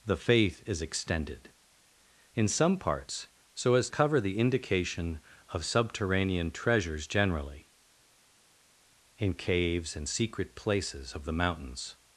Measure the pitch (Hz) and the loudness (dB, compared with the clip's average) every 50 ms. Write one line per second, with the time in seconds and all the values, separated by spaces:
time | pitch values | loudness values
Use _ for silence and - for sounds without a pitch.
0 | _ 104 95 82 - - 120 117 107 92 - - - - 101 78 80 - - - | _ -2 -2 0 4 4 6 6 6 4 0 -6 -6 -6 -4 -4 -4 -6 -6 -8
1 | - - 90 80 73 65 - - - - _ _ _ _ _ _ _ _ _ _ | -2 -2 0 0 0 -4 -8 -14 -16 -20 _ _ _ _ _ _ _ _ _ _
2 | _ _ _ _ _ _ _ 117 107 101 - - 151 175 190 - - 85 76 67 | _ _ _ _ _ _ _ 0 0 2 4 4 4 4 4 2 0 -2 -2 -2
3 | 69 - - - - - _ _ _ _ _ - - 127 123 127 117 - - - | -4 -10 -10 -10 -10 -14 _ _ _ _ _ 0 2 4 4 4 4 2 2 2
4 | 147 147 156 135 101 98 92 107 117 127 127 131 - - 101 92 90 - - - | 2 4 4 2 2 0 0 2 2 4 2 0 0 0 0 2 2 0 -4 -4
5 | 85 85 80 76 _ - - - - - - 82 78 - - 117 120 113 - - | -4 -4 -4 -6 _ -18 -20 -20 -14 -6 -6 -6 -4 0 2 2 0 0 -2 -4
6 | 107 95 95 95 95 95 92 87 85 82 - - - 120 117 110 87 82 78 78 | -2 0 2 2 2 2 2 0 0 -2 -4 -2 0 2 2 2 2 -2 -6 -6
7 | 76 - - 101 101 95 85 76 71 71 71 78 - _ _ _ _ _ _ _ | -8 -2 2 2 2 2 0 -2 -4 -6 -10 -14 -18 _ _ _ _ _ _ _
8 | _ _ _ _ _ _ _ _ _ _ _ _ _ _ _ _ _ _ _ _ | _ _ _ _ _ _ _ _ _ _ _ _ _ _ _ _ _ _ _ _
9 | _ _ _ - 107 95 82 - - - 92 87 87 87 85 87 80 80 - 82 | _ _ _ -2 -2 -2 -2 -2 -2 0 2 2 2 2 0 -2 -4 -6 -8 -8
10 | 76 - - - 113 113 - - 92 - - - - 110 101 101 - - - 73 | -6 -6 -2 -2 -2 -2 -2 -6 -8 -8 -8 -6 -2 0 0 0 -2 -4 -10 -10
11 | 65 - - 80 73 78 80 82 87 90 82 78 69 64 65 - - - - _ | -14 -10 -12 -8 -6 -4 -2 0 0 0 0 -4 -10 -12 -12 -12 -12 -14 -16 _
12 | _ _ _ | _ _ _